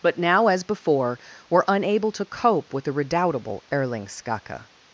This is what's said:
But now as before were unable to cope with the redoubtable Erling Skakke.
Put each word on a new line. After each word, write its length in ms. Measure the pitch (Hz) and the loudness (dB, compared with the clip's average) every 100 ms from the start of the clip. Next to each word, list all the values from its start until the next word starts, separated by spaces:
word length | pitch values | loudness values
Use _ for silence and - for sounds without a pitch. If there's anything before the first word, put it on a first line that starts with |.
But 160 | 170 160 | 0 2
now 300 | 175 185 226 | 2 4 4
as 160 | 185 | 2
before 560 | 180 214 - 143 123 123 - - - | -2 -4 0 2 0 -4 -12 -20 0
were 160 | 180 - | 2 4
unable 440 | 196 196 208 214 | 0 2 0 -2
to 140 | - | -6
cope 480 | - - 240 180 - | -10 0 2 2 -2
with 120 | 135 | -6
the 80 | 147 | -4
redoubtable 720 | 139 135 170 180 139 110 101 _ | -4 -2 0 0 -2 -6 -10 _
Erling 340 | 143 131 117 98 | -2 -2 -4 -8
Skakke. 600 | - - 110 - 64 - _ _ | -12 -6 -8 -8 -16 -16 _ _